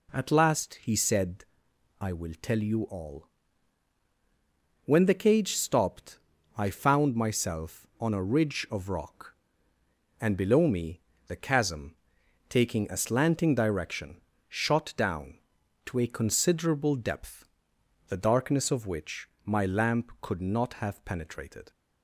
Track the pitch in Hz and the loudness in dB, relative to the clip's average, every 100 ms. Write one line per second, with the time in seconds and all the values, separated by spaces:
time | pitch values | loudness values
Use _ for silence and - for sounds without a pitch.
0 | - 131 - 151 160 156 - - - 107 | -8 -8 2 4 4 2 -6 -10 -4 -2
1 | - 107 92 92 - _ _ _ _ _ | 2 2 0 -6 -20 _ _ _ _ _
2 | 98 85 82 80 - 113 107 110 101 95 | -6 -6 -8 -10 -2 -2 0 -2 -4 -8
3 | 78 71 - _ _ _ _ _ _ _ | -12 -14 -18 _ _ _ _ _ _ _
4 | _ _ _ _ _ _ _ _ - 160 | _ _ _ _ _ _ _ _ 4 6
5 | 185 185 214 220 196 - - 127 92 - | 6 4 4 4 2 -4 0 2 2 -2
6 | - - _ _ _ - 101 - 139 143 | -20 -20 _ _ _ -4 -4 2 4 4
7 | 147 117 110 107 101 82 80 - - _ | 4 2 -2 -2 -4 -4 -8 -14 -20 _
8 | 113 101 95 139 156 - - 107 95 87 | -2 -2 0 2 0 -2 -6 -6 -4 -6
9 | 78 _ - _ _ _ _ _ _ _ | -8 _ -20 _ _ _ _ _ _ _
10 | _ _ 110 95 95 131 170 92 82 85 | _ _ -2 0 4 4 4 0 -4 -10
11 | _ _ _ - - 131 98 78 71 _ | _ _ _ -12 0 0 0 -6 -14 _
12 | _ _ _ _ _ 127 117 110 104 92 | _ _ _ _ _ 2 2 0 -2 -4
13 | - 117 160 160 165 120 110 98 82 - | -2 2 2 2 2 4 2 0 -4 -10
14 | 69 - _ _ _ - - 151 156 - | -12 -18 _ _ _ -6 0 0 0 -2
15 | 104 80 71 - _ _ _ _ - 127 | -2 -2 -8 -20 _ _ _ _ -4 -2
16 | 120 - 110 - - 165 165 147 151 139 | -2 0 0 2 2 2 0 0 0 0
17 | 104 73 - - - _ _ _ _ _ | -2 -6 -10 -18 -20 _ _ _ _ _
18 | _ 92 - 123 - 139 - 135 98 80 | _ -2 2 2 2 -2 0 -2 -2 -6
19 | - - - _ - 104 95 98 113 117 | -6 -14 -16 _ -2 0 2 2 2 0
20 | 117 - - 92 92 110 123 - 104 - | -4 -14 -8 -4 -2 -2 -4 -4 -6 -6
21 | - 90 78 - 67 - - _ _ _ | -8 -8 -8 -12 -14 -16 -20 _ _ _